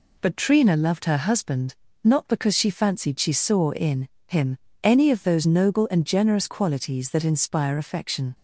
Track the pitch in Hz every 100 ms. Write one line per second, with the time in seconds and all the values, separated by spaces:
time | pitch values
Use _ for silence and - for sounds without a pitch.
0 | _ _ 190 - - 294 240 156 160 170
1 | 165 147 160 233 - 131 131 - _ _
2 | 220 277 - 240 214 - 220 - 208 180
3 | 151 135 - 143 - 202 156 - 165 131
4 | 135 _ _ 170 131 131 - _ 202 247
5 | 294 233 180 165 165 170 196 208 220 175
6 | 151 190 214 208 - - 190 139 - 131
7 | 127 160 160 147 - 165 143 147 151 170
8 | - - 131 127